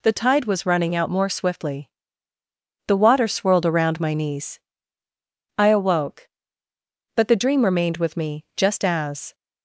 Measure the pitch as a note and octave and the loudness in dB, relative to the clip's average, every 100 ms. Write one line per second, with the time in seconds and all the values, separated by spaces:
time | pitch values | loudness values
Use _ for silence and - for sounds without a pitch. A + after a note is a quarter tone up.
0 | A3 G#3+ B3 C#4+ A#3 F#3 F#3 F3 E3+ E3+ | 0 0 0 2 0 -2 0 0 0 -2
1 | E3 F#3 F#3+ - F3+ F3 D#3 C#3 C#3+ _ | -2 -2 -2 -2 -4 -4 -6 -8 -12 _
2 | _ _ _ _ _ _ _ _ - G3 | _ _ _ _ _ _ _ _ -2 4
3 | G#3+ C4 A3 - F#3+ F#3 E3+ E3 E3 D#3 | 4 4 0 -2 2 2 2 0 0 -2
4 | D#3+ D3+ D3+ C#3+ - - _ _ _ _ | -2 -2 -4 -6 -10 -18 _ _ _ _
5 | _ _ _ _ _ - G#3 G#3+ F#3+ E3 | _ _ _ _ _ 0 2 4 2 0
6 | D3+ - _ _ _ _ _ _ _ _ | -2 -10 _ _ _ _ _ _ _ _
7 | _ - A3 G#3+ B3+ C#4+ G#3+ F3+ F3 E3+ | _ -2 2 2 2 2 2 2 0 -2
8 | E3 - D#3 D3+ _ - G3 - F#3 E3+ | -4 -2 -6 -8 _ -2 -2 0 -2 -2
9 | D3 C#3+ - _ _ _ | -4 -8 -14 _ _ _